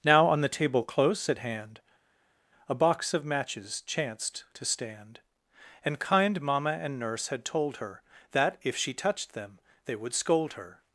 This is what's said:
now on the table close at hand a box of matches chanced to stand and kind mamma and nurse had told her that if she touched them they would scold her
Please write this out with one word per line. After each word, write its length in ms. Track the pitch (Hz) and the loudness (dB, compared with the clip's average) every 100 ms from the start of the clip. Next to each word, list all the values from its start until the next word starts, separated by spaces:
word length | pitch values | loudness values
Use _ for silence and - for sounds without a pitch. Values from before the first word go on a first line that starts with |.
now 240 | 151 151 170 | 8 8 8
on 140 | 151 | 4
the 80 | 143 | 0
table 340 | - 151 127 | 0 2 2
close 460 | 113 - 139 208 - | 0 2 2 2 -2
at 80 | 127 | -4
hand 440 | 123 110 107 110 _ _ _ _ _ _ _ _ - | -4 -8 -10 -20 _ _ _ _ _ _ _ _ -6
a 60 | |
box 400 | 127 160 165 - | 2 4 2 -2
of 100 | 170 | -4
matches 560 | 147 143 - 113 101 - | -2 -4 -4 -10 -10 -12
chanced 600 | - - 139 110 - - - | -6 -4 -4 -6 -10 -10 -18
to 120 | - | -10
stand 540 | 123 - 117 107 107 117 _ _ _ _ - - | -6 -6 -8 -12 -20 -20 _ _ _ _ -20 -6
and 140 | 151 147 | -6 -4
kind 420 | - 190 202 190 | 2 4 4 0
mamma 380 | 143 139 147 160 | 0 0 0 -4
and 180 | 156 131 | -6 -6
nurse 300 | 117 113 - | -4 -6 -6
had 180 | 127 | -6
told 340 | - 160 147 123 | -4 -2 -2 -4
her 260 | 107 95 _ - _ | -12 -12 _ -20 _
that 260 | 139 147 - | 0 0 0
if 140 | 135 | -6
she 180 | - - | -4 -6
touched 380 | 127 196 202 - | -2 -2 -2 -8
them 280 | 117 101 98 _ _ | -10 -12 -18 _ _
they 100 | - | -10
would 180 | 110 117 | -8 -6
scold 420 | - - 165 156 | -4 2 2 2
her 280 | - 90 92 _ | -8 -14 -18 _